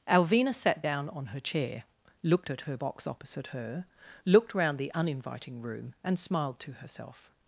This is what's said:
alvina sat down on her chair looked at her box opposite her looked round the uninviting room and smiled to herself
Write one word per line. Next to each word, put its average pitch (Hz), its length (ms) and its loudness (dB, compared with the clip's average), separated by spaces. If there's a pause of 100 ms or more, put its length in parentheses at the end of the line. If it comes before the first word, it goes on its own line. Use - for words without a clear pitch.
alvina 196 460 6
sat - 300 0
down 143 300 -2
on 135 160 -6
her 131 140 -8
chair 117 440 -2 (380)
looked 170 280 2
at 131 120 -6
her 139 140 -6
box 135 340 -6
opposite 139 400 -8
her 127 380 -8 (380)
looked 214 300 6
round 156 240 2
the 139 160 -4
uninviting 131 680 -4
room 117 320 -8 (100)
and 185 140 0
smiled 147 420 -2
to 147 120 -10
herself - 580 -14 (180)